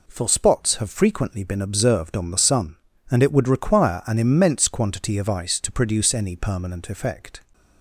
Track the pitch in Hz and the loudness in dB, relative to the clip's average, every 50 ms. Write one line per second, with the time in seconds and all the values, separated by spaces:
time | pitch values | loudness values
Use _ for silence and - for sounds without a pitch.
0 | _ - - - 123 - - - - 214 147 - - - - - 113 98 - - | _ -20 -8 -6 -2 -2 -2 4 4 4 4 4 0 -4 -2 -2 -4 -8 0 2
1 | 190 220 214 - - - - 98 98 90 98 101 98 98 101 101 117 123 117 90 | 2 2 2 0 -6 -4 -4 -8 -6 -4 -4 -4 -4 -2 0 2 4 4 4 2
2 | 82 - - 98 87 85 87 - - - 139 123 95 76 78 _ _ _ _ _ | -2 -4 -6 -6 -6 -4 -2 0 0 2 2 0 -2 -6 -12 _ _ _ _ _
3 | _ - 123 120 139 139 147 139 120 127 131 - - - 214 208 170 107 85 87 | _ 0 4 4 4 6 4 2 2 2 0 -2 0 2 4 4 4 2 0 -4
4 | - - 110 113 113 120 135 165 196 175 131 - - - - - 113 101 - - | -4 -2 0 2 2 4 4 4 4 2 2 0 -2 -2 0 -2 -2 -2 -2 -6
5 | - - 104 101 98 110 101 90 85 90 - - - - - - 127 104 107 110 | -4 -4 -2 -2 -2 -2 -2 -4 -4 -4 -6 -6 -6 -6 -2 -2 -2 0 0 0
6 | 101 - - 117 104 95 87 - - 104 98 90 90 90 90 87 82 - 101 - | 0 0 0 -2 -4 -4 -4 -4 -4 -4 -2 -4 -4 -6 -8 -10 -10 -12 -10 -6
7 | - 120 82 - - - - - _ _ _ _ _ _ _ _ | -6 -6 -6 -8 -16 -20 -20 -20 _ _ _ _ _ _ _ _